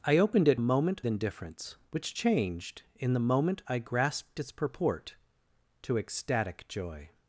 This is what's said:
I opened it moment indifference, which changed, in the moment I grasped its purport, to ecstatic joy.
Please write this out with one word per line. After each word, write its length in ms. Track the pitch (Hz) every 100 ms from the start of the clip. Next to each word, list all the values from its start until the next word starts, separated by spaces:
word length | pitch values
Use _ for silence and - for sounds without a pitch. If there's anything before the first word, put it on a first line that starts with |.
I 140 | - 156
opened 300 | 214 226 147
it 120 | 123
moment 440 | 120 131 165 190
indifference, 720 | 117 107 104 - 85 - - - _
which 260 | 160 -
changed, 720 | - 233 196 95 87 - - _ _
in 160 | 127
the 60 | 127
moment 440 | 120 131 160 190 -
I 120 | 123
grasped 600 | 117 120 143 - - -
its 120 | 143
purport, 640 | - 143 - 160 90 - - _ _ _ _ _ _
to 160 | - 117
ecstatic 720 | 95 - - 120 95 - -
joy. 420 | 101 87 76 73 _